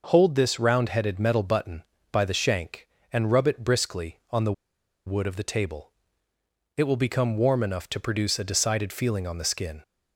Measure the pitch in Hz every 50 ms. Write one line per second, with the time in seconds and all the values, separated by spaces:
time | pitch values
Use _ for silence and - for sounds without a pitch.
0 | - - - 170 185 180 139 135 131 120 - - 117 117 120 127 123 110 - 117
1 | 107 104 95 95 107 113 117 113 101 92 110 104 - 95 82 80 - _ _ _
2 | _ _ - 107 101 95 92 - - 131 107 92 80 - - - - _ _ _
3 | _ _ - 117 110 110 117 131 135 147 - - 110 120 123 120 - - - 92
4 | 85 82 - _ _ _ - 117 110 107 101 _ _ _ _ _ _ _ _ _
5 | _ 92 95 101 98 98 92 101 104 - - 113 101 85 78 73 - _ _ _
6 | _ _ _ _ _ _ _ _ _ _ _ _ _ _ _ - 151 139 139 120
7 | 131 120 - 131 123 120 110 104 117 135 135 127 110 98 95 90 - - - 104
8 | - - 107 107 104 101 - - 101 98 98 - - 113 110 110 107 95 - -
9 | 127 120 107 98 90 87 85 85 82 - - - 98 82 78 78 - _ _ _
10 | _ _ _